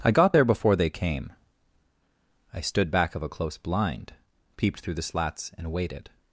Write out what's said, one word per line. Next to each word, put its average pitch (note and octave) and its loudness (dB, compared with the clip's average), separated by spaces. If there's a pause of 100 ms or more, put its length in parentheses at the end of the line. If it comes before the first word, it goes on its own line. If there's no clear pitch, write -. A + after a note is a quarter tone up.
I A#2 4
got E3+ 6
there D3 6
before G#2+ 4
they E2+ 2
came. D#2 -6 (1200)
I D#2 -8
stood F2+ 0
back F2 0
of D#2+ -4
a D2+ -6
close - -6
blind, E2+ -4 (440)
peeped - -2
through E2+ -6
the D#2+ -6
slats - -6
and E2 -8
waited. E2+ -6 (240)